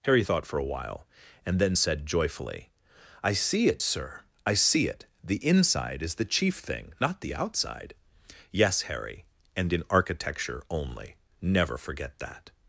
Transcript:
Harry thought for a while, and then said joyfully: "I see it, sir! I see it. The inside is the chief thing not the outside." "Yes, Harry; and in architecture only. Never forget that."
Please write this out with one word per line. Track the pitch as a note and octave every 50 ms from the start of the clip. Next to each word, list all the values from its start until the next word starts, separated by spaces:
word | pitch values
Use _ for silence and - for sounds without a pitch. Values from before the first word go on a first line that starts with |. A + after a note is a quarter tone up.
| -
Harry | - C3+ B2
thought | G2+ - F2+ D#2+ D2
for | - - C#2+
a | C#2
while, | C#2 C#2 B1+ B1+ G#1+ - - - _ _ - - - - _ _
and | - F#2 F2+
then | G2+ F#2+ F#2
said | - - E2+ D#2 D2 D2
joyfully: | D2+ - E2+ D#2 D2+ - - - G#1+ G1+ G1+ - _ _ _ _ _ _ - - - - -
"I | - G2+
see | G2+ F#2+ - - - G#3+ A#3 -
it, | - -
sir! | - - - F2 C2 B1+ - - - _ _ _ _
I | G#2 G#2+
see | G2 - - - D#3+ A#2 -
it. | - - - _ _ _
The | - E2 G2 - -
inside | D3+ F3+ F#3+ - - - C#2 A#1+ A#1 C2 C2+
is | D2+ E2 -
the | - A2+
chief | - - - - F#2+ F2+
thing | - - - B1+ A1+ - - - _
not | B2+ D3+ F#3+ -
the | - - -
outside." | - D#3+ A3 - - - - A#1 - G1+ G1+ - _ _ - _ - _ - - - - _
"Yes, | - F#2 G#2 G2 F#2 -
Harry; | - - D2 A#1 G#1 A1 G1+ - - _ _ _ _ _ _
and | F#2+ F#2 E2+
in | F2 E2 - _
architecture | G2 F#2 F2 - E2 - - - - - - - A#1+ - - _
only. | E2+ D#2 D2 B1+ A1+ G#1+ G#1 - - _ _ _ _ _
Never | - F2 F#2+ F#2 F2 - B1
forget | - - - D2+ C#2+ C#2+ B1+ - -
that." | B1 - - - _ - _ _ _